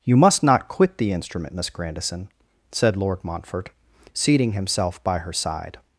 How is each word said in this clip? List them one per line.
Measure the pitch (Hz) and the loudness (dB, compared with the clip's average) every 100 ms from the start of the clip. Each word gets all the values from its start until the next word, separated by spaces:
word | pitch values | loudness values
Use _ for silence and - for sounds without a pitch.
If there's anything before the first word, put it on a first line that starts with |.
'You | - 123 | 4 6
must | 185 - | 6 6
not | 147 127 - | 4 4 2
quit | - 185 - | 0 0 2
the | 107 | -2
instrument, | 90 - 90 78 | -2 -6 -10 -8
Miss | 90 87 | -6 -8
Grandison,' | - 85 78 - 87 98 _ _ _ _ | -6 -8 -6 -8 -10 -12 _ _ _ _
said | - 117 98 | 0 0 2
Lord | 98 90 | -2 -4
Montfort, | 90 85 - 87 - _ _ _ - | -6 -8 -8 -10 -10 _ _ _ -14
seating | - - 147 120 | -4 2 2 2
himself | 104 92 - 90 - | -2 -4 -2 -2 -2
by | 95 90 | -4 -4
her | 85 | -4
side. | 82 - 80 80 - _ | -6 -6 -6 -10 -18 _